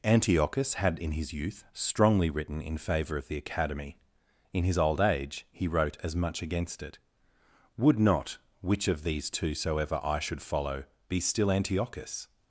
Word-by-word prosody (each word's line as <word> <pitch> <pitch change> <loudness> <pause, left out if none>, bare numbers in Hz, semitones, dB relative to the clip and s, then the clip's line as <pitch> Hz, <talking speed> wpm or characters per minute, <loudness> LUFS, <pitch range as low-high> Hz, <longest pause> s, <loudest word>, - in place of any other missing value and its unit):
Antiochus 115 - +4
had 95 -4 +1
in 80 -2 -4
his 75 0 -4
youth 75 -3 -6
strongly 105 -6 +4
written 75 0 -4
in 80 0 -5
favour 80 -1 -1
of 70 - -8
the 75 - -4
Academy; 75 -2 -4 0.5
in 90 -2 0
his 90 0 +2
old 80 -2 +3
age 70 +2 +1
he 90 - -3
wrote 80 -3 +1
as 85 -2 -4
much 85 -2 -1
against 85 0 -4
it; - - -11 0.8
would 145 +2 +6
not, 100 -9 +3 0.2
which 100 +2 +1
of 85 -6 0
these 75 -4 -2
two 80 - -1
soever 75 -1 -1
I - - 0
should - - -4
follow, 70 -1 -3 0.2
be 90 - 0
still 100 +3 +3
Antiochus? 95 0 -2
85 Hz, 170 wpm, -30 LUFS, 75-95 Hz, 0.8 s, would